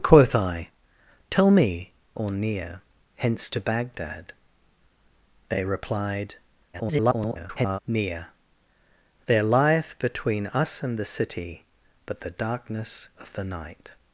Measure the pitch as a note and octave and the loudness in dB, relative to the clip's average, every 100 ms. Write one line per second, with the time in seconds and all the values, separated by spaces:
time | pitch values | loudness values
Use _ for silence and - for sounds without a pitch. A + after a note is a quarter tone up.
0 | - D#3 B2 A#2 F#2 E2+ - _ _ _ | 10 8 10 2 0 -4 -8 _ _ _
1 | _ _ _ - G3 G3 A#2 E2+ F2 _ | _ _ _ 4 6 6 6 0 -10 _
2 | _ - G#2 G2 G#2+ G2+ E2+ E2+ _ _ | _ -8 -4 -2 -4 -4 -8 -14 _ _
3 | _ - A#2+ A2+ - A#2 A2+ A2+ B2 - | _ -4 -2 0 -2 -2 -2 -2 -4 -8
4 | D#2 D#2+ - - _ _ _ _ _ _ | -10 -10 -16 -20 _ _ _ _ _ _
5 | _ _ _ _ _ G2+ F#2+ F#2+ - G#2+ | _ _ _ _ _ -4 -2 -4 -4 -4
6 | G2+ G2+ G2+ - _ _ _ - A2 C3 | -4 -6 -8 -14 _ _ _ -8 -2 2
7 | A2+ A#2+ G#2+ - E2+ - G2+ F#2+ - A2 | 2 2 -4 -6 -12 -2 -2 -2 -2 -2
8 | G2 E2 E2+ _ _ _ _ _ _ _ | -2 -4 -12 _ _ _ _ _ _ _
9 | _ _ - A2 G#2+ B2 D3 D#3+ - - | _ _ 2 2 4 4 4 2 -2 -4
10 | B2 - C3+ G#2 G2+ C3 D#3+ - C3 A2+ | -4 -2 -4 -2 -2 -2 -2 -4 -6 -4
11 | G2+ - A#2 - F2 E2+ _ _ _ _ | -6 -4 -4 -4 -10 -14 _ _ _ _
12 | - - F2+ F2+ A2 A#2+ - A2 A2 - | -12 -10 -10 -6 -6 -6 -6 -8 -8 -12
13 | - - - G#2 F#2+ F2 D#2 - - - | -14 -20 -14 -10 -8 -8 -12 -16 -20 -20
14 | _ | _